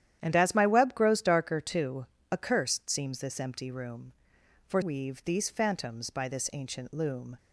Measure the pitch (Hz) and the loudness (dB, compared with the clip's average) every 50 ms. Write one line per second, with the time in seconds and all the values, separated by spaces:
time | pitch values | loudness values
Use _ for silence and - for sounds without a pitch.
0 | _ _ _ _ - 165 160 170 180 185 - 214 208 208 214 233 277 254 - - | _ _ _ _ -4 2 4 6 4 6 4 4 4 6 6 6 4 4 2 2
1 | 220 214 220 208 - 185 170 165 160 - 165 156 - - - 175 151 131 131 135 | 4 4 4 4 4 4 4 4 4 0 -4 -4 -4 -2 -2 -2 -2 -2 -4 -8
2 | 123 _ _ _ _ _ 180 - - - 247 214 135 - - - _ - - - | -10 _ _ _ _ _ -4 -4 0 0 0 2 2 0 -2 -4 _ -4 -4 -4
3 | 139 135 131 - - 135 - - 131 131 123 - 127 131 123 131 123 120 117 120 | -4 -4 -6 -6 -6 -6 -6 -4 -6 -6 -6 -8 -10 -8 -8 -8 -8 -8 -10 -12
4 | 127 127 - _ _ _ _ _ _ _ _ _ _ _ - 190 185 170 143 135 | -14 -16 -20 _ _ _ _ _ _ _ _ _ _ _ 0 2 2 2 -2 -2
5 | 135 135 131 - _ 170 175 202 208 - - - 220 214 190 - - 120 113 117 | -4 -6 -6 -6 _ -2 0 0 0 -2 0 0 0 0 0 -2 -6 -8 -8 -8
6 | 117 - _ 139 131 127 135 131 - - - 147 135 123 - - 123 123 - 151 | -10 -8 _ -6 -4 -4 -4 -4 -4 -4 -6 -6 -8 -6 -8 -10 -10 -8 -4 -2
7 | 160 147 131 123 123 123 123 - _ _ | -2 -2 -2 -4 -8 -12 -14 -16 _ _